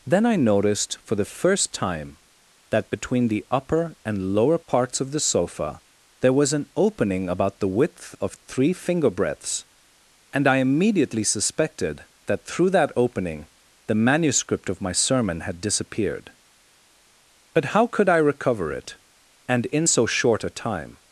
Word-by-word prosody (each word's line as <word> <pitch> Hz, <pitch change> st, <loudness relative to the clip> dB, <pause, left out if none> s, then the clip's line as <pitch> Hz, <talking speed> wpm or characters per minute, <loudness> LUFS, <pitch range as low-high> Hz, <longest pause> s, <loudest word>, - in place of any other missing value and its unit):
Then 185 Hz, +7 st, +3 dB
I 235 Hz, -2 st, +3 dB
noticed 105 Hz, -, +2 dB
for 115 Hz, -, -3 dB
the 100 Hz, -2 st, -2 dB
first 190 Hz, +2 st, +1 dB
time 75 Hz, -6 st, -5 dB, 0.5 s
that -, -, 0 dB
between 125 Hz, -1 st, -1 dB
the 105 Hz, -2 st, -3 dB
upper 160 Hz, +6 st, -1 dB
and 95 Hz, -2 st, -3 dB
lower 150 Hz, +11 st, +4 dB
parts 130 Hz, -6 st, -1 dB
of 135 Hz, 0 st, -5 dB
the 155 Hz, -, -2 dB
sofa 85 Hz, -, -1 dB, 0.4 s
there 130 Hz, 0 st, +5 dB
was 145 Hz, +1 st, +3 dB
an 145 Hz, -1 st, -2 dB
opening 100 Hz, -, 0 dB
about 95 Hz, +2 st, -2 dB
the 100 Hz, -, 0 dB
width 95 Hz, -, -2 dB
of -, -, -5 dB
three 145 Hz, +8 st, +1 dB
finger 175 Hz, -2 st, 0 dB
breadths, -, -, -3 dB, 0.7 s
and 140 Hz, +1 st, +1 dB
I 135 Hz, -1 st, +6 dB
immediately 135 Hz, -, +2 dB
suspected 105 Hz, -, -1 dB, 0.2 s
that -, -, -3 dB
through 175 Hz, +3 st, +1 dB
that 185 Hz, -7 st, +3 dB
opening 90 Hz, -11 st, -2 dB, 0.4 s
the 110 Hz, -, 0 dB
manuscript 135 Hz, +6 st, +2 dB
of -, -, -7 dB
my 90 Hz, -, -3 dB
sermon 100 Hz, -5 st, +2 dB
had 85 Hz, -1 st, -8 dB
disappeared. 105 Hz, -1 st, -3 dB, 1.2 s
But 160 Hz, -3 st, +3 dB
how 225 Hz, +4 st, +5 dB
could 210 Hz, -3 st, +1 dB
I 170 Hz, -2 st, +6 dB
recover 140 Hz, -, +1 dB
it, -, -, -10 dB, 0.5 s
and 125 Hz, -1 st, +1 dB
in 155 Hz, +2 st, 0 dB
so 125 Hz, -8 st, +5 dB
short -, -, +2 dB
a -, -, -4 dB
time? -, -, -7 dB
130 Hz, 155 wpm, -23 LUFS, 100-160 Hz, 1.2 s, I